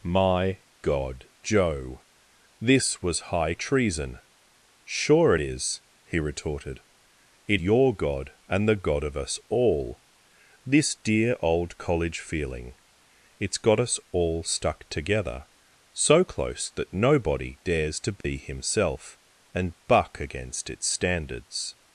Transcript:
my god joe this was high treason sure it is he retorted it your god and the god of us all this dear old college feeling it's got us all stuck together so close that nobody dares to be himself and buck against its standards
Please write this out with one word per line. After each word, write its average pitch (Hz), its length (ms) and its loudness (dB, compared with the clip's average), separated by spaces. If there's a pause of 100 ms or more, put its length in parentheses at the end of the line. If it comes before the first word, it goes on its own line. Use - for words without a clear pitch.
my 92 580 2 (200)
god 65 480 -2 (140)
joe 73 580 0 (580)
this 127 440 2
was 87 280 -2
high 82 220 0
treason 82 680 -2 (640)
sure 151 520 4
it 82 80 2
is - 400 -6 (240)
he 85 140 -2
retorted 73 640 -6 (680)
it 104 140 2
your 117 340 4
god 71 380 -4 (160)
and 101 180 0
the 110 100 4
god 76 280 0
of 71 140 -6
us 67 200 -6 (120)
all 80 520 0 (600)
this 143 300 2
dear 110 460 0
old 85 360 0
college 85 440 -2
feeling 64 580 -8 (600)
it's - 200 -4
got 110 220 4
us 123 200 -2 (120)
all 85 320 0
stuck - 440 -4
together 80 580 -4 (460)
so 170 320 6
close - 460 -6
that - 220 -6
nobody 90 720 2
dares 80 360 0
to - 120 -4
be 69 260 -6
himself 71 800 -4 (360)
and 90 200 -2 (140)
buck 107 320 4
against 64 500 -10
its - 160 -8
standards 78 880 -4 (200)